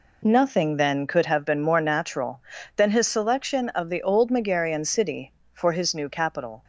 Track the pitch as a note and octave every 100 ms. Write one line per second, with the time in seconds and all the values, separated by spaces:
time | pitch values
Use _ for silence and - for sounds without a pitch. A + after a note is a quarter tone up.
0 | _ _ A3 A#3+ C4+ - D#3 D3 C#3+ C#3
1 | C#3+ F3 D#3 D3+ C#3+ D3 D3+ E3 D3+ D3+
2 | E3 D3+ B2 B2+ - - - - G#3 A3+
3 | A3 A3+ G#3+ C4+ - C4+ B3 - E3+ F3
4 | - G3+ A#3+ B3 G3+ F3+ E3 D#3 D3+ -
5 | F#3 C3 C3 _ _ - F3 E3 F3 D#3+
6 | C#3+ - D#3+ - A#2+ A2